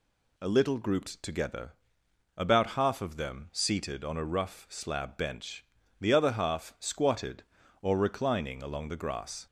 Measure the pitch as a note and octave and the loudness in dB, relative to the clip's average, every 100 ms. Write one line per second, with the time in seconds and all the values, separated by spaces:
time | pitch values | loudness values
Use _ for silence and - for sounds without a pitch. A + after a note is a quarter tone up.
0 | _ _ _ _ F#2 A2+ C#3 C3 - F#2+ | _ _ _ _ 2 4 4 0 0 0
1 | - - - D#2+ C#2+ A#1 B1 - _ _ | 0 -10 -6 -2 -2 -4 -12 -16 _ _
2 | _ _ _ - F2 A2+ A2 - C3+ - | _ _ _ -6 4 4 4 2 2 2
3 | F#2 D2+ C#2+ C2 D#2 - - G#2 - C#2 | -6 -4 -6 -6 -8 -2 0 0 -2 -6
4 | D2+ D#2+ D#2 F2+ F#2+ - - - - C#2+ | -4 -4 0 0 -2 -8 -16 -10 -4 -4
5 | C2+ C#2 D2+ B1 - - _ _ _ _ | -4 -4 -4 -4 -10 -12 _ _ _ _
6 | G2 D3 D3+ A2 E2 E2 - _ - - | 4 6 6 2 0 0 -4 _ -8 2
7 | C#3+ A#2+ C#2 - - _ - _ F#2+ F#2+ | 2 2 -4 -8 -18 _ -20 _ 2 4
8 | G2+ - C3+ A2 C#2+ C2 C#2 C#2+ D2+ E2 | 4 2 0 0 -2 -6 -6 -4 -4 -4
9 | D#2 B1 - - - | -4 -4 -6 -12 -12